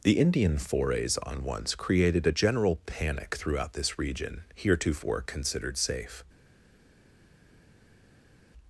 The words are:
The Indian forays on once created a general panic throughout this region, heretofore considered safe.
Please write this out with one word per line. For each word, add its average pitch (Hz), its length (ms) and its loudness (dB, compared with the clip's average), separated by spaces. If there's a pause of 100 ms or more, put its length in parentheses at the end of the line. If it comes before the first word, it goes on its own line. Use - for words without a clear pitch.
The 104 140 6
Indian 131 400 4
forays 67 600 0
on 67 240 -6
once 57 320 -6
created 87 500 4
a 80 60 6
general 104 560 2
panic - 500 -6
throughout 71 380 -4
this - 260 -6
region, - 460 -6 (100)
heretofore 82 680 0
considered - 540 -6
safe. - 480 -6 (2500)